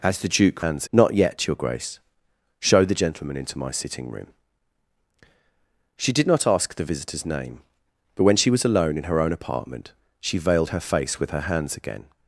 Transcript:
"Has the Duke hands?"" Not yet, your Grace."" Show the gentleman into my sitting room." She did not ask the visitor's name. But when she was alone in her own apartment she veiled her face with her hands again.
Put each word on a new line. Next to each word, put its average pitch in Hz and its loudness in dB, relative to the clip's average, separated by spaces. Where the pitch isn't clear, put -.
"Has 92 0
the 98 -4
Duke 92 2
hands?"" 78 -2
Not 113 6
yet, - 2
your 71 -2
Grace."" 62 -8
Show 95 6
the 95 0
gentleman 76 -4
into 67 -8
my 67 -6
sitting 64 -8
room." 50 -12
She - 0
did 147 2
not 160 4
ask 98 2
the 85 -6
visitor's 73 -6
name. 65 -8
But 98 2
when 104 6
she - 2
was 123 2
alone 87 2
in 76 -4
her 82 0
own 80 0
apartment 62 -10
she - -4
veiled 85 2
her 87 -4
face 73 -2
with 69 -4
her 73 -6
hands 80 -4
again. 52 -12